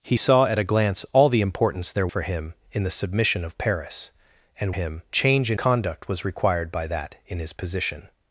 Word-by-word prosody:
He 125 - 0
saw 130 +3 +7
at 110 -3 0
a - - +2
glance 105 0 +2
all 135 +3 +7
the 120 -4 +2
importance 95 -2 0
there 95 -3 -1
for 90 - -4
him 85 -3 -6 0.2
in 105 - -3
the 95 - -2
submission 100 -1 +2
of 80 0 -11
Paris, - - -2 0.5
and 95 -3 -3
him 85 -3 -6
change 135 -3 +3
in 110 - -1
conduct 110 -6 -1
was 95 -2 -4
required 90 -3 -1
by 80 -1 -5
that - - -7
in 85 - -8
his 80 0 -2
position. 95 0 -4
95 Hz, 200 wpm, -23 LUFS, 90-110 Hz, 0.5 s, saw